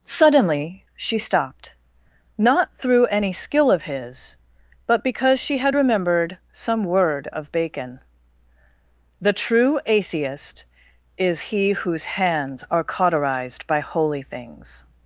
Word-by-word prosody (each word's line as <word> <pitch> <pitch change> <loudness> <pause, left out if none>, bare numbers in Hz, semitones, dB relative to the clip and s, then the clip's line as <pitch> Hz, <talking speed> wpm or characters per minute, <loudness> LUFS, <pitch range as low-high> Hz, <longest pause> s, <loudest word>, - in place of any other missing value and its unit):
Suddenly 190 - +5
she 225 - -1
stopped, 215 - 0 0.6
not 250 +11 +2
through 245 -2 +3
any 205 -4 -1
skill 290 +8 +2
of 170 -5 +2
his, 130 -3 -6 0.5
but 235 -1 +2
because 260 +1 +2
she 280 0 -1
had 275 +1 +1
remembered 185 -10 +1 0.2
some 225 -3 0
word 170 -6 0
of 150 -1 -9
Bacon: 150 -6 -5 1.2
"The 205 - +2
true 240 +7 +2
atheist 145 - -2 0.5
is 180 -5 +2
he 200 +5 0
whose 175 -5 -2
hands 150 -9 -2
are 170 -1 +1
cauterized 140 -9 -1
by 155 -1 +1
holy 150 -1 -2
things." 65 - -7
180 Hz, 120 wpm, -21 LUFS, 145-230 Hz, 1.2 s, Suddenly